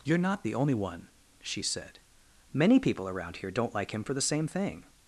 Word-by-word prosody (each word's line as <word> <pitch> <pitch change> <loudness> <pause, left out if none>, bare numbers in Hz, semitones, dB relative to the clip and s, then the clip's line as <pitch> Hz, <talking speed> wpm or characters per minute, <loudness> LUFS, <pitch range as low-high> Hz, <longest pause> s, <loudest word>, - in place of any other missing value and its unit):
"You're 160 +4 +3
not 190 - 0
the 110 0 -3
only 135 +2 +3
one," 95 -6 -5 0.3
she - - -5
said. - - -3 0.5
"Many 185 - +8
people 95 - -1
around 90 -2 -7
here 95 - -7
don't 115 +4 -1
like 100 +1 -3
him 110 -1 -4
for 140 - -3
the 140 - -2
same 150 +3 +2
thing." 185 +6 -4
130 Hz, 215 wpm, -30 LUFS, 100-155 Hz, 0.5 s, Many